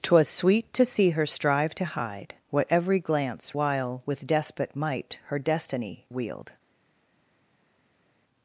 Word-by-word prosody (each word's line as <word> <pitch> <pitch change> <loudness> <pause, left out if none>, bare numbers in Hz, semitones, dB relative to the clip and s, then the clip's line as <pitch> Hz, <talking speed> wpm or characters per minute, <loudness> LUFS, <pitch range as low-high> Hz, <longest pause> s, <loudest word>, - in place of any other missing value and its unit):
"'Twas 165 -3 +6
sweet 200 +6 +4
to 255 - +6
see 210 -7 +4
her 155 -2 0
strive 145 +2 +1
to 185 - -3
hide 115 - -7 0.2
What 145 -1 +1
every 180 +3 +3
glance 145 -7 -3
while, 135 -4 -2
with 140 0 -6
despot 155 -3 -2
might 155 +3 -4
Her 145 - -3
destiny 135 - -2
wield. 125 -2 -8
150 Hz, 130 wpm, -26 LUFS, 135-170 Hz, 0.2 s, Twas